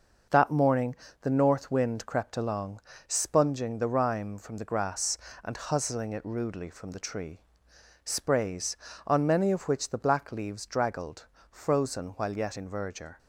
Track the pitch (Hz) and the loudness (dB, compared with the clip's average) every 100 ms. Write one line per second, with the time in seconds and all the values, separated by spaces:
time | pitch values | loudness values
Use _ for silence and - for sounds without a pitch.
0 | _ _ _ 143 - 147 139 127 123 127 | _ _ _ 6 6 6 4 4 0 -6
1 | - _ 135 135 139 139 - 135 123 113 | -18 _ 0 4 6 4 2 0 2 -2
2 | - 123 110 - 117 104 98 104 - - | -2 -4 -2 -4 -2 -2 -4 -10 -16 -20
3 | - - - 156 147 131 120 113 117 127 | -6 -4 2 4 4 2 -4 0 2 2
4 | 123 110 104 101 - 110 107 110 98 90 | 2 0 -4 -8 -10 -10 -2 0 -2 -2
5 | - - - - - 117 - 151 - 120 | -4 -4 -8 -12 -10 -8 -2 -2 0 -4
6 | 110 107 104 117 117 95 87 - 95 92 | -4 -6 -4 -4 -4 -4 -10 -10 -12 -10
7 | - 104 85 85 _ _ _ - - _ | -8 -6 -8 -12 _ _ _ -20 -20 _
8 | - - - 131 104 90 - - - - | -8 -4 2 2 2 -4 -6 -8 -14 -12
9 | - 147 147 165 196 190 - 135 - 127 | 2 2 4 4 4 0 0 -2 -2 -2
10 | 135 139 - 113 104 104 - 127 117 95 | 2 2 0 -8 -6 -8 -4 0 0 -2
11 | 82 78 - _ _ - - 143 135 - | -10 -12 -20 _ _ -8 2 4 2 -2
12 | 90 98 104 104 104 101 95 104 98 - | -8 -4 -4 -2 -4 -4 -8 -6 -6 -8
13 | 82 85 | -14 -16